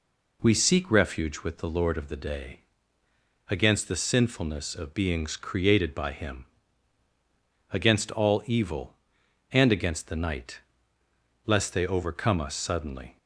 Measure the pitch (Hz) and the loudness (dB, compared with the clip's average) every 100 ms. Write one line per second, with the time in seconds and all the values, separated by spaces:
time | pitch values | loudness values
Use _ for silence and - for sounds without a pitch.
0 | _ _ _ _ 117 107 - 180 180 107 | _ _ _ _ 2 4 4 2 4 4
1 | 90 - 80 - 85 82 85 82 85 78 | 4 0 -6 -4 -8 -6 -4 0 0 -2
2 | 71 69 76 71 65 - _ _ _ _ | -6 -8 -6 -8 -10 -18 _ _ _ _
3 | _ _ _ _ - 95 107 104 - 90 | _ _ _ _ -6 2 4 2 -2 -4
4 | - 127 120 - 80 76 - - 78 107 | 0 2 2 0 -6 -6 -8 -10 -8 -2
5 | 95 82 76 - - 98 95 104 82 71 | 0 0 -4 -8 -6 0 4 4 2 -2
6 | 71 69 73 64 - _ _ _ _ _ | -6 -6 -10 -10 -16 _ _ _ _ _
7 | _ _ _ _ _ _ _ 98 113 107 | _ _ _ _ _ _ _ 2 4 4
8 | - - 107 104 - 117 92 73 64 _ | 0 0 2 2 0 -2 -2 -4 -8 _
9 | _ _ _ _ _ 131 131 98 90 80 | _ _ _ _ _ 4 4 4 0 -4
10 | - 82 82 67 - - _ _ _ _ | -6 -4 -4 -4 -10 -20 _ _ _ _
11 | _ _ _ _ - 101 - 92 87 95 | _ _ _ _ 0 0 0 -2 0 -2
12 | 85 - 117 92 71 - - 87 76 65 | -4 -2 0 0 -2 -8 -4 -4 -6 -12
13 | 65 _ | -14 _